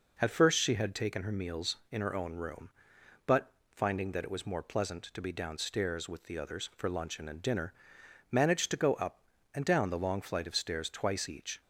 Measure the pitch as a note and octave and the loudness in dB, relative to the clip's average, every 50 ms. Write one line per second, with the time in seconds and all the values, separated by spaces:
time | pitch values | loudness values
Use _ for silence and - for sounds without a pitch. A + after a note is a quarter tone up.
0 | _ _ _ - A#2 A2 - - D#3+ D#3+ D#3 - - - A#2+ - G#2+ G2 G2 - | _ _ _ 0 0 0 6 6 6 6 8 4 2 2 2 2 0 -2 -2 -2
1 | A2 G#2 - G2+ F2+ G#2+ G#2 F#2+ F#2 F2 E2 E2 F2 - - - - _ - G#2+ | -2 -2 -2 -2 -4 -2 -2 -2 -2 -2 -4 -2 -4 -4 -6 -6 -10 _ -4 -2
2 | G2+ G2+ - G2 F2 E2 E2 E2+ E2+ E2 D#2 - - - _ - - - - - | -2 0 0 -2 -4 -4 -4 -4 -6 -6 -6 -10 -14 -18 _ -20 -20 -20 -20 -20
3 | - - - - _ - B2+ C#3 - - _ _ _ _ _ - G#2+ G2+ G2 F#2+ | -20 -20 -20 -8 _ 4 4 4 4 -2 _ _ _ _ _ 0 0 2 2 0
4 | F#2+ F#2+ F2+ F2 - - F#2+ F2+ - G#2 F#2 E2 - - - A2 G2+ F2+ F2 E2+ | -2 -2 -2 -4 -2 -2 -6 -4 -4 -4 -4 -4 -4 -2 0 0 0 0 -4 -10
5 | - - _ - F2+ F#2 F2 - F2 D#2+ D#2 - - - - A2+ G2 F2+ E2+ E2 | -10 -10 _ -6 -6 -4 -4 -4 -6 -6 -4 -6 -6 -4 0 0 0 0 0 -2
6 | E2+ - E2+ E2 _ - F2 D#2+ D2 - - F#2 - - - - - F#2+ F2+ F2 | -4 -6 -8 -10 _ -8 -6 -6 -4 -4 -6 -8 -8 -10 -8 -4 -2 -2 0 -2
7 | E2 E2 - - D#2+ D2+ D2+ D#2+ - B2+ B2 F#2 D#2+ - - - - - - - | -2 -4 -6 -8 -8 -10 -10 -2 0 0 0 0 -2 -4 -8 -14 -20 -20 -20 -20
8 | - - - - _ _ - B2 C#3 D#3+ F3 E3 - - - C#3+ D#3+ C#3+ C3 - | -20 -20 -20 -20 _ _ 4 4 6 6 4 2 2 -2 0 4 4 4 4 4
9 | F#2 F#2 - _ _ _ _ _ _ _ - C#3+ C#3 - F3+ D#3 G#2+ F2+ F2 E2+ | 0 -4 -4 _ _ _ _ _ _ _ -8 -2 2 4 4 4 4 2 2 0
10 | F#2 F#2 F#2+ G2+ - - G2+ F2 E2 E2 - - - - E2+ E2 D#2+ - - - | 2 2 0 0 -2 -2 -2 -2 -2 -2 -4 -4 -2 -2 -4 -2 -4 -6 -4 0
11 | - G2+ G2 F#2 - - D#2 C#2 _ - - - _ | 0 0 0 0 -4 -6 -8 -10 _ -10 -10 -10 _